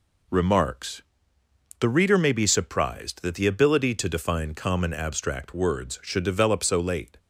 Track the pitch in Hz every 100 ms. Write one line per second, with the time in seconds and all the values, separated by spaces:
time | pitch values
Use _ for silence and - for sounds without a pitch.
0 | _ _ _ 92 90 98 71 - - -
1 | _ _ _ _ _ _ _ - 117 135
2 | 196 196 151 117 104 - 87 92 69 55
3 | 50 - 90 85 98 98 147 151 127 113
4 | 90 82 - 82 78 76 95 90 87 78
5 | 80 - - 65 - 87 90 67 64 -
6 | - 98 90 92 110 101 - 90 90 87
7 | - _